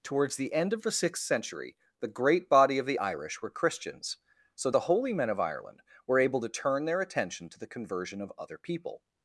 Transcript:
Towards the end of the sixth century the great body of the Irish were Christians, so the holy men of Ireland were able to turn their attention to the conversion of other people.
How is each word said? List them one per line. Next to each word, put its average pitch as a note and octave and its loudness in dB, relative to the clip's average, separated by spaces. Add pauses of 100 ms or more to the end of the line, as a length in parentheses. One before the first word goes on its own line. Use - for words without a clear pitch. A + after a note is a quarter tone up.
Towards C#3 0
the C3+ -4
end F3 0
of A3 -4
the A3 -2
sixth - -2
century D2+ -4 (220)
the A#2+ -4
great C#3 2
body C3+ 8
of B2+ -4
the C3+ 0
Irish E2+ -4
were A2 -8
Christians, - -4 (380)
so - -2
the B2+ 6
holy A#3 2
men B2+ 0
of G2 0
Ireland C2 -6 (240)
were C3 4
able C3 2
to A2+ -4
turn C#3 -2
their E3+ 0
attention G#2 -4
to - -20
the - -10
conversion G2 -8
of G2 -8
other - -12
people. - -8 (240)